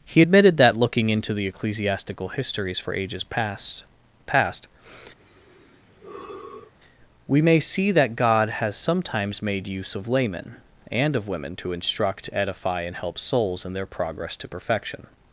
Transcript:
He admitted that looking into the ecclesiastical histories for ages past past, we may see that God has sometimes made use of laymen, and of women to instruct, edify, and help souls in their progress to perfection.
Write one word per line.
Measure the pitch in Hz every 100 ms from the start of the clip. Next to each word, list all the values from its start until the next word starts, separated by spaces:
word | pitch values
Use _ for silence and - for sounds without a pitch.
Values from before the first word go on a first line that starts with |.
He | - 160
admitted | 160 196 202 156
that | 120 110
looking | 117 120 110
into | 107 -
the | 104 98
ecclesiastical | - 110 107 101 95 - 98 92
histories | - 127 - 95 90
for | -
ages | 95 98 -
past | - - 107 98 - - - _ _ _ -
past, | 139 92 - - _ - - - - _ - _ - - _ _ _ - - - - - - - _ - _ - _ -
we | 139
may | 165 165
see | - - 196
that | 170 127 117
God | 120 110 110
has | - 110 -
sometimes | - 180 180 110 101 101
made | 107 98 98
use | 95 95
of | 101 107
laymen, | 131 120 87 - 120 - _ -
and | 110 147 135
of | 101
women | 87 71 92
to | 90
instruct, | 87 - - 98 - -
edify, | 101 98 92 92 90
and | 85 -
help | 87 -
souls | - 127 101 90
in | 92
their | 95 95
progress | - 82 82 85 -
to | -
perfection. | 90 - 110 - - - _ _